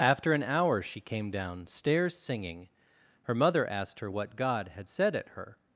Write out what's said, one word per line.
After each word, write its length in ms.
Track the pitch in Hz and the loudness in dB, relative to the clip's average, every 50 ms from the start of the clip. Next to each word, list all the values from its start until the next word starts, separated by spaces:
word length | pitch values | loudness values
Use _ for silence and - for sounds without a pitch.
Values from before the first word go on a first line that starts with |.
After 320 | 127 127 147 - - 165 156 | 6 6 4 4 4 2 2
an 80 | 143 | 2
hour 400 | 139 113 143 165 180 170 127 101 | 2 0 2 2 4 4 2 2
she 180 | 90 - - 107 | 0 -4 -10 -12
came 300 | - - 113 110 107 104 | -8 -4 -4 -4 -2 -2
down 380 | 95 98 95 90 90 90 87 | -2 -4 -4 -4 -6 -8 -10
stairs 500 | - - - - 143 151 165 180 180 170 | -10 -12 -2 2 2 2 4 2 0 -2
singing; 520 | - - - 127 107 95 87 82 85 90 - _ _ _ _ _ _ _ _ _ _ _ | -4 -4 -4 -4 -4 -4 -6 -8 -10 -14 -18 _ _ _ _ _ _ _ _ _ _ _
her 100 | - 120 | -2 2
mother 340 | 117 139 175 170 160 117 - | 4 4 6 6 4 0 2
asked 300 | 104 101 98 - - - | 0 -4 -4 -4 -6 -8
her 100 | 113 | -8
what 300 | 101 95 104 104 101 - | -6 -4 -4 -4 -6 -4
God 320 | 113 131 131 123 110 95 92 | -2 0 0 0 -2 -4 -6
had 200 | - 107 98 | -10 -12 -12
said 280 | - - - 190 214 165 | -10 -2 0 0 2 0
at 140 | 120 - - | -2 -6 -6
her. 280 | - 95 95 107 110 _ _ _ _ | -12 -12 -12 -12 -16 _ _ _ _